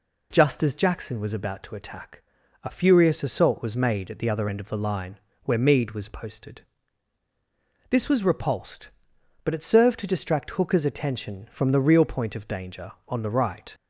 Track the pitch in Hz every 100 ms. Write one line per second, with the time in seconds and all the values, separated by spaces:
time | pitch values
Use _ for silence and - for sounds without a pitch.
0 | _ _ _ - 147 - 151 - 185 175
1 | - 117 104 104 101 95 - 101 - 92
2 | - - _ _ _ _ - - 185 180
3 | 165 151 135 - 160 - 113 113 127 104
4 | 95 110 117 107 104 101 98 104 104 101
5 | 92 101 _ _ - 117 135 139 110 107
6 | 101 - 110 - - 117 _ _ _ _
7 | _ _ _ _ _ _ _ _ _ 254
8 | - 269 190 - 151 104 - - - _
9 | _ _ _ _ - 151 - 226 240 233
10 | 185 190 - 151 - - 180 180 143 -
11 | 143 123 - 98 107 - 131 135 135 165
12 | 156 - 110 113 - 95 92 90 90 -
13 | _ 120 110 120 113 87 - -